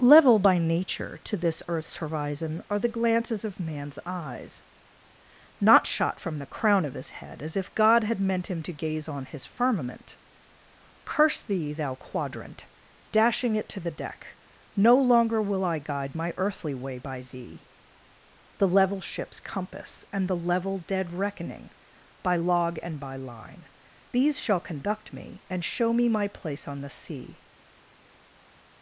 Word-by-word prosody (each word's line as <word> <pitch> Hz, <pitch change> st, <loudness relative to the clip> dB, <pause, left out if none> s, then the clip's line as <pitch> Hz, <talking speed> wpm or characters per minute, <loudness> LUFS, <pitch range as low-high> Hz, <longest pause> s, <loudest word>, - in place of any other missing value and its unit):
Level 255 Hz, -4 st, +10 dB
by 190 Hz, -2 st, +6 dB
nature 165 Hz, +2 st, -1 dB
to 210 Hz, -, -2 dB
this 170 Hz, -2 st, 0 dB
earth's 165 Hz, -2 st, -3 dB
horizon 155 Hz, 0 st, -4 dB
are 205 Hz, -, +2 dB
the 240 Hz, -, +2 dB
glances 230 Hz, -1 st, +1 dB
of 205 Hz, -3 st, -6 dB
man's 145 Hz, -5 st, -6 dB
eyes; 175 Hz, -7 st, -7 dB, 1.0 s
not -, -, +9 dB
shot -, -, +1 dB
from 155 Hz, -3 st, -4 dB
the 140 Hz, -, -8 dB
crown 200 Hz, -2 st, +3 dB
of 140 Hz, -, -6 dB
his -, -, -7 dB
head, -, -, -12 dB
as 155 Hz, +1 st, -5 dB
if 195 Hz, -1 st, -3 dB
God 220 Hz, +1 st, +6 dB
had 225 Hz, -1 st, -1 dB
meant 190 Hz, -2 st, 0 dB
him 170 Hz, -4 st, -4 dB
to 175 Hz, -, -5 dB
gaze 155 Hz, 0 st, -3 dB
on 140 Hz, -3 st, -5 dB
his 130 Hz, +1 st, -9 dB
firmament. 215 Hz, -, -2 dB, 0.9 s
Curse 305 Hz, 0 st, +4 dB
thee, 180 Hz, -9 st, -2 dB
thou 150 Hz, -4 st, -3 dB
quadrant!" 130 Hz, -, -6 dB, 0.5 s
dashing 225 Hz, +1 st, +4 dB
it 215 Hz, -, -2 dB
to 200 Hz, -, -5 dB
the 170 Hz, -2 st, -3 dB
deck, -, -, -9 dB, 0.4 s
"no 230 Hz, +5 st, +8 dB
longer 235 Hz, -4 st, +5 dB
will 200 Hz, -2 st, 0 dB
I 170 Hz, -3 st, +1 dB
guide 140 Hz, -1 st, -5 dB
my 165 Hz, +1 st, -2 dB
earthly 185 Hz, -6 st, -2 dB
way 130 Hz, 0 st, -6 dB
by 130 Hz, 0 st, -7 dB
thee; 125 Hz, -10 st, -13 dB, 0.9 s
the 195 Hz, -, +4 dB
level 190 Hz, +1 st, +4 dB
ship's -, -, -5 dB
compass, 190 Hz, -4 st, -7 dB
and 195 Hz, -2 st, 0 dB
the 185 Hz, -1 st, 0 dB
level 180 Hz, +3 st, -1 dB
dead 190 Hz, -3 st, -2 dB
reckoning, 200 Hz, +3 st, -5 dB, 0.5 s
by 180 Hz, -2 st, +3 dB
log 170 Hz, -1 st, +1 dB
and 165 Hz, -3 st, -6 dB
by 135 Hz, -1 st, -7 dB
line; 120 Hz, -4 st, -12 dB, 0.4 s
these 285 Hz, +4 st, +3 dB
shall 205 Hz, -10 st, +2 dB
conduct 205 Hz, +8 st, -5 dB
me, -, -, -12 dB
and 180 Hz, -1 st, -3 dB
show 230 Hz, +6 st, +1 dB
me 240 Hz, 0 st, +4 dB
my 210 Hz, -2 st, +2 dB
place 160 Hz, -8 st, -7 dB
on 140 Hz, -1 st, -6 dB
the 140 Hz, -, -8 dB
sea. -, -, -10 dB
180 Hz, 160 wpm, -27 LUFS, 155-210 Hz, 1.0 s, Level